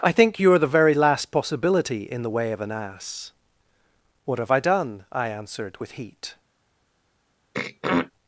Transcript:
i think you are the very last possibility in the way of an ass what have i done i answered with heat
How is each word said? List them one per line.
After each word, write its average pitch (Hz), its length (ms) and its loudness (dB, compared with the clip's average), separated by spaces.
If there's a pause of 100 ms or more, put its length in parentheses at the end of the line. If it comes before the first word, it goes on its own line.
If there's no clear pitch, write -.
i 175 80 4
think 226 280 4
you 190 120 6
are 180 80 6
the 151 60 4
very 156 300 4
last 147 340 2
possibility 147 800 -2
in 120 140 -6
the 117 60 -4
way 113 240 -2
of 101 80 -8
an 104 100 -6
ass 101 640 -12 (920)
what 123 140 -4
have 117 100 -6
i 131 100 4
done 147 520 -2
i 120 180 -4
answered 104 480 -10
with - 160 -10
heat - 420 -14 (1900)